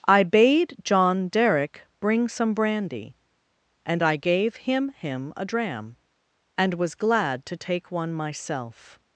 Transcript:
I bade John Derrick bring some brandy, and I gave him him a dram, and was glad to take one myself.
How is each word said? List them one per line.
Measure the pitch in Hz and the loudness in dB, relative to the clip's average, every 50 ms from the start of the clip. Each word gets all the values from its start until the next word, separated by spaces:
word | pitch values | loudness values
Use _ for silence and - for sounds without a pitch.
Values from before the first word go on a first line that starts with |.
| - | 4
I | - 196 202 196 | 6 6 6 6
bade | 170 - 214 226 262 285 320 349 - - - | 4 6 6 6 6 6 4 2 0 -6 -14
John | - - 202 190 185 180 185 190 185 | -2 2 2 4 4 4 2 0 -2
Derrick | 180 - 214 240 226 170 143 139 147 - - - _ _ _ | -2 0 2 2 2 2 2 0 -4 -8 -20 -20 _ _ _
bring | - 208 220 226 240 | -2 0 0 0 0
some | 226 - - 233 220 208 | -2 -2 -2 -2 -2 0
brandy, | 214 220 214 214 214 202 165 135 110 107 127 - _ _ _ _ _ _ _ _ _ _ _ _ _ _ | 0 0 0 -2 -2 -4 -6 -8 -10 -10 -12 -18 _ _ _ _ _ _ _ _ _ _ _ _ _ _
and | - 170 170 | -4 -2 2
I | 170 160 151 | 2 2 0
gave | 147 - 175 175 185 202 226 - | 0 0 0 2 2 0 -2 -4
him | - - 254 262 269 277 269 | -4 -4 -2 -2 -2 -2 -4
him | - - - 147 131 127 131 147 - | -8 -8 -8 -6 -6 -6 -8 -10 -8
a | - 196 | -10 -8
dram, | 190 226 233 233 190 131 107 107 110 120 _ _ _ _ _ _ _ _ _ _ _ _ | -6 -4 -4 -4 -4 -6 -8 -10 -12 -16 _ _ _ _ _ _ _ _ _ _ _ _
and | - 190 190 180 | -2 0 0 0
was | 170 175 165 - | -2 -2 -4 -2
glad | _ 214 220 233 220 185 143 131 127 - | _ 0 0 2 2 2 0 -4 -6 -6
to | - 175 | -12 -12
take | 170 - - 180 175 _ - | -10 -6 -4 -4 -4 _ -6
one | 180 170 165 165 | -6 -4 -4 -4
myself. | 165 160 156 151 147 - - - 151 131 120 117 113 - - - - _ _ _ _ | -4 -4 -6 -6 -8 -10 -8 -8 -6 -6 -6 -10 -14 -20 -20 -20 -20 _ _ _ _